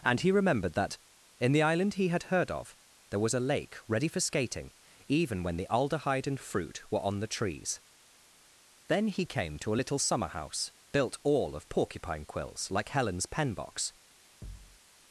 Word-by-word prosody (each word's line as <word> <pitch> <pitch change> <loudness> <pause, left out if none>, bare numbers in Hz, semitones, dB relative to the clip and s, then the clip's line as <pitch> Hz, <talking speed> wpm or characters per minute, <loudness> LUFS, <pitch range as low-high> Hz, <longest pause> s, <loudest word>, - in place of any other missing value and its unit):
And 125 0 +4
he 180 +4 +6
remembered 175 - +4
that, - - 0 0.4
in 125 +1 +4
the 150 +2 +7
island 170 +6 +4
he 190 -2 +2
had 175 0 +1
heard 180 -1 +2
of, - - -7 0.3
there 100 - -1
was 115 +3 +3
a 125 -1 +1
lake 145 +2 -1
ready 110 +8 +2
for 185 - -3
skating 120 - 0 0.3
even 140 - +2
when 90 -1 -2
the 95 - -4
aldehyde 140 -1 +1
and 135 -2 -2
fruit - - -5
were - - 0
on 100 0 0
the 110 - -3
trees. 95 - -2 1.1
Then 210 +2 +3
he 190 -3 -1
came 75 - -3
to 105 - -2
a 110 - +2
little 140 +2 0
summer 115 - +3
house - - -4 0.2
built - - +2
all - - +3
of - - -12
porcupine 80 -3 -2
quills - - -5
like - - 0
Helen's 90 0 0
pen 140 -9 -1
box. 80 - -3
130 Hz, 180 wpm, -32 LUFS, 100-165 Hz, 1.1 s, the